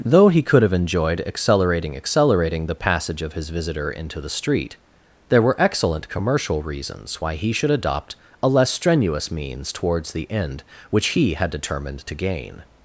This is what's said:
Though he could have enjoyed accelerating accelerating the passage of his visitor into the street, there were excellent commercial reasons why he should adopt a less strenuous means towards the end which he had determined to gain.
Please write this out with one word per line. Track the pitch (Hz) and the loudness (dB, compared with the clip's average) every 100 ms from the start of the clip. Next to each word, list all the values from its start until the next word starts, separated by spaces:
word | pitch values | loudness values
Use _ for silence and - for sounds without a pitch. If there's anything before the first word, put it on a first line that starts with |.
Though | 117 165 202 | 6 8 8
he | 165 | 6
could | - 135 | 6 6
have | 107 | 6
enjoyed | 90 85 90 80 85 - | 2 0 0 0 -2 -4
accelerating | - - 101 90 85 80 | -2 2 4 4 0 -2
accelerating | 67 - 151 147 95 82 80 | -8 -2 2 4 4 2 -2
the | 80 | -4
passage | 78 98 85 - 78 | -2 0 0 -2 -6
of | 78 | -6
his | 82 76 | -6 -6
visitor | 82 82 76 73 | -6 -4 -4 -6
into | - 80 78 | -6 -10 -10
the | 73 | -8
street, | - - 127 67 - _ _ _ _ _ | -6 -2 -2 -2 -12 _ _ _ _ _
there | 123 | 4
were | 113 - | 4 2
excellent | 180 - 90 78 - | 0 2 -2 -2 -6
commercial | - 104 147 - 78 | -4 -2 -2 -2 -4
reasons | 78 71 69 - 52 - | -4 -8 -8 -12 -10 -6
why | 80 | -6
he | 80 107 | -2 -2
should | 113 147 | -2 0
adopt | 147 85 71 - - - _ | 0 0 -4 -8 -20 -20 _
a | 131 | 2
less | 135 131 | 4 2
strenuous | - 175 165 95 73 - | 2 2 4 2 0 -4
means | 80 71 65 71 | -6 -6 -8 -10
towards | - 87 85 80 | -4 -2 -2 -4
the | 82 - | -8 -4
end | 107 78 67 - - - | -4 -4 -8 -14 -20 -2
which | 107 - | -2 0
he | 180 123 | 0 0
had | 76 87 | 0 -2
determined | 76 - 71 71 71 - | -2 -6 -6 -6 -10 -10
to | |
gain. | 71 95 85 52 50 - _ | -6 -4 -4 -8 -16 -20 _